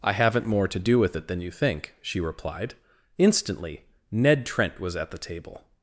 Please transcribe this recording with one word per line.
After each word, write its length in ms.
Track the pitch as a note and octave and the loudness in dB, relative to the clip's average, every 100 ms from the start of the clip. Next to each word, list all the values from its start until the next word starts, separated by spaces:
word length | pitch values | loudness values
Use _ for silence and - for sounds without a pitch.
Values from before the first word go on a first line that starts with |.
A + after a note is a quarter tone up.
"I 100 | - | 0
haven't 320 | G2 A#2 A#2 | 2 4 2
more 220 | A2+ G#2 F#2+ | 0 0 0
to 120 | G2 | 0
do 200 | G2 A#2+ | 2 4
with 180 | G2 | 4
it 120 | D#2+ D#2+ | 0 -6
than 140 | F2+ | -6
you 100 | F2 | -6
think," 440 | - C#3+ D2+ - _ | -2 -2 -2 -10 _
she 200 | - G2 | -8 -4
replied. 540 | D#2+ - D#2 D#2 G#2+ - _ _ _ - | -4 -6 -10 -8 -10 -10 _ _ _ 4
Instantly 680 | G3 G#3+ - F#2 E2 D2 _ _ _ | 4 4 -4 -6 -8 -12 _ _ _
Ned 360 | G#2+ C#3 D3 A#2 | 2 4 4 0
Trent 320 | - F#2 - | -2 -2 -4
was 160 | F#2 | -6
at 160 | E2+ D#2+ | -6 -8
the 80 | - | -10
table. 460 | - E2 - - _ _ | -12 -12 -12 -20 _ _